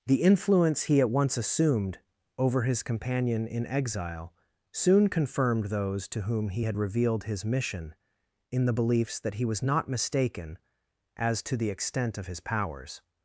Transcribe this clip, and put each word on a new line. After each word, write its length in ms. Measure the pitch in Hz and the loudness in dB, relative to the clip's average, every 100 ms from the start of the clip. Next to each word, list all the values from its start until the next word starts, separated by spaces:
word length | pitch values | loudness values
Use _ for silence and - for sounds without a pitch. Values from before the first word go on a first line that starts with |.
| - | 4
The 160 | 135 | 4
influence 600 | 175 196 - 185 165 151 | 6 6 6 4 4 2
he 160 | - 143 | 2 4
at 100 | 123 | 4
once 280 | 127 139 - | 2 0 0
assumed 600 | - - 156 117 98 90 _ _ _ - | -2 2 2 2 0 -6 _ _ _ -2
over 260 | 131 127 | 0 2
his 200 | 120 120 | 0 -2
companion 640 | - 113 127 127 123 113 113 | -4 -4 -2 -2 0 0 -2
in 200 | 117 117 | -4 -2
exile 680 | 135 127 104 87 85 82 _ _ _ _ | -2 -2 -4 -6 -8 -12 _ _ _ _
soon 380 | - 180 196 208 | -2 4 6 4
confirmed 560 | 170 143 - 127 113 | 2 -2 0 0 0
those 420 | 101 104 98 98 - | 0 -2 -2 -4 -4
to 120 | 117 | -6
whom 280 | 98 113 107 | -2 -2 -2
he 160 | 101 | -2
had 140 | 113 | -2
revealed 480 | 104 101 110 120 113 | -2 -2 0 0 0
his 200 | 110 101 | -2 -4
mission 520 | 107 131 127 92 78 - _ _ _ _ _ | -2 -2 -2 -6 -10 -14 _ _ _ _ _
in 140 | 127 | 0
the 80 | 123 | 2
beliefs 480 | 113 117 120 113 - | 2 2 2 0 -4
that 160 | 110 101 | -6 -2
he 100 | 120 | -2
was 160 | 107 | -2
not 280 | 127 147 - | 0 -2 -2
mistaken 680 | 123 - 139 127 - 80 82 _ _ _ _ _ - | -6 -2 0 0 -2 -10 -12 _ _ _ _ _ -4
as 260 | 117 113 | -2 -2
to 120 | - 120 | -4 -2
the 140 | 110 | -2
extent 480 | 95 - 135 120 104 | -2 -6 -2 -2 -4
of 100 | 90 | -8
his 120 | 85 | -10
powers. 600 | - 113 95 69 65 - _ _ | -4 -4 -4 -8 -14 -18 _ _